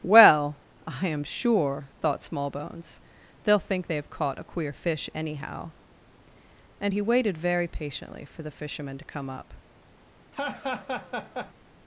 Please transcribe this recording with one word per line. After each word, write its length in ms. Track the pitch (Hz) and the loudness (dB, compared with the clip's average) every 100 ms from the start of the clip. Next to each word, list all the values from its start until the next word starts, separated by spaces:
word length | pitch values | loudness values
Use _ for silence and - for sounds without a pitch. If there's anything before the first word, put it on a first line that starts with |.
"Well, 540 | 165 220 202 151 147 147 - - - | 10 10 12 8 0 -6 -18 -16 -12
I 200 | 127 180 | -4 -2
am 160 | 151 | -2
sure," 680 | 147 - 240 214 143 139 139 - | -4 -2 2 4 2 -2 -10 -2
thought 240 | 156 - | -2 -2
Smallbones, 760 | - 156 143 143 147 165 - - - - - - | -4 -4 -4 -6 -8 -10 -14 -18 -20 -20 -20 -4
"they'll 160 | - 208 | 4 4
think 300 | - 185 - | 4 -4 -2
they 80 | 151 | -4
have 140 | 147 | -4
caught 300 | - 143 - | -2 -2 -2
a 60 | - | -8
queer 260 | 170 147 | -4 -4
fish 380 | 139 175 156 - | -2 -4 -2 -6
anyhow:" 600 | 156 160 147 - - 165 - - - - - - - - - - - | -6 -6 -6 -8 -10 -12 -16 -20 -20 -20 -20 -20 -20 -20 -20 -20 -6
and 140 | 202 | -2
he 100 | 196 | 0
waited 340 | 208 240 220 156 | 2 2 2 0
very 300 | 175 175 170 | 0 0 -2
patiently 580 | - 147 - - - | -4 -6 -8 -12 -14
for 200 | 143 - | -14 -12
the 80 | 151 | -12
fisherman 480 | - 151 - 139 135 | -10 -10 -8 -8 -10
to 40 | |
come 240 | 135 147 135 | -10 -10 -8
up. 260 | 131 - - - - - - - - - - 285 233 269 254 - 247 - 233 - 254 - - - - | -10 -12 -18 -20 -20 -20 -20 -20 -20 -14 -6 -6 -6 -6 -8 -6 -8 -6 -10 -8 -10 -10 -16 -20 -20